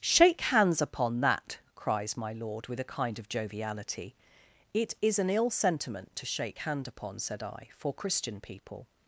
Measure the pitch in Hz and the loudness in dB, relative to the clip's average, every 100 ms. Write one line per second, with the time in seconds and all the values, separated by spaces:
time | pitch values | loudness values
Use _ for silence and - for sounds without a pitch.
0 | - - 349 349 - 247 190 160 147 - | 2 8 8 8 2 6 6 4 0 0
1 | 120 120 135 110 - - _ - - 107 | 0 4 4 2 -2 -14 _ -6 0 0
2 | 104 - 110 110 113 107 - 123 131 - | 0 -4 -4 -4 -6 -6 -6 -6 -6 -4
3 | 123 110 104 113 107 104 107 107 98 - | -4 -4 -4 -4 -4 -4 -4 -4 -6 -8
4 | 92 _ _ - _ _ _ 214 226 - | -10 _ _ -20 _ _ _ -2 -2 0
5 | 214 208 185 208 240 - 190 156 - 98 | 2 2 2 2 0 2 2 2 -4 -6
6 | 98 - 117 - 117 - - 147 123 - | -8 -10 -8 -4 -4 -4 -4 -4 -6 -8
7 | 101 98 - 104 104 - - - 143 - | -8 -6 -6 -6 -6 -10 -16 -6 -6 -4
8 | 196 - - 104 - 95 - 101 104 _ | -4 -2 -4 -8 -10 -14 -12 -14 -14 _